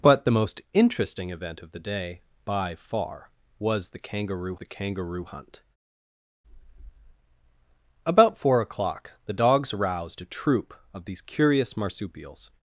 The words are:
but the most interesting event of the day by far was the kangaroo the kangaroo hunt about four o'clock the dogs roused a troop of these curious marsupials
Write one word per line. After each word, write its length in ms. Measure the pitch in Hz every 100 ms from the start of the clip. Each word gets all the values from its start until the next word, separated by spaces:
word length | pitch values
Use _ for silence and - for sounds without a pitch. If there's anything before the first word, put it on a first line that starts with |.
but 240 | 147 135
the 60 | -
most 300 | 113 107 - _
interesting 560 | 190 233 - 101 - 90
event 300 | 85 85 80
of 140 | 82
the 60 | 85
day 420 | 101 101 87 87 _ _
by 300 | - 101 90
far 540 | 82 - 110 87 - - _ _ _
was 300 | 107 107 90
the 100 | -
kangaroo 560 | - 104 101 92 90 90
the 100 | -
kangaroo 580 | - 101 95 87 90
hunt 380 | 87 73 62 - _ _ _ _ _ _ _ _ _ - - - - - - _ _ _ _ _ _ _ _ _
about 320 | - 180 226 -
four 240 | 139 123
o'clock 520 | 107 - 95 78 - -
the 80 | -
dogs 400 | 98 120 135 139
roused 480 | 101 95 90 85 -
a 40 |
troop 500 | 90 - - 120 - - _
of 120 | 95
these 160 | 90 92
curious 540 | - - 151 139 123
marsupials 760 | - 98 - 98 - 71 69 - _ _